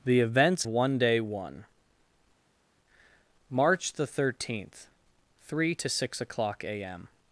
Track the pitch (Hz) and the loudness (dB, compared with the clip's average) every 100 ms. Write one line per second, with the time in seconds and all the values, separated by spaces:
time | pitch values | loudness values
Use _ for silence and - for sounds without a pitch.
0 | 127 123 117 123 156 185 117 113 131 135 | 4 4 4 4 4 2 0 0 2 2
1 | 120 117 107 101 85 69 - _ _ _ | 4 2 0 -6 -8 -14 -20 _ _ _
2 | _ _ _ _ _ _ _ _ _ _ | _ _ _ _ _ _ _ _ _ _
3 | _ _ _ _ _ 127 151 185 - - | _ _ _ _ _ 2 4 2 -2 -4
4 | 143 - 135 - - 113 - - - _ | -4 0 -2 -2 -8 -8 -10 -20 -20 _
5 | _ _ _ _ - 151 165 170 147 - | _ _ _ _ -8 -2 0 -2 -4 -2
6 | 127 - 120 - 107 101 - 104 95 90 | -4 -6 -8 -2 -4 -4 -8 -8 -8 -12
7 | 92 _ _ | -16 _ _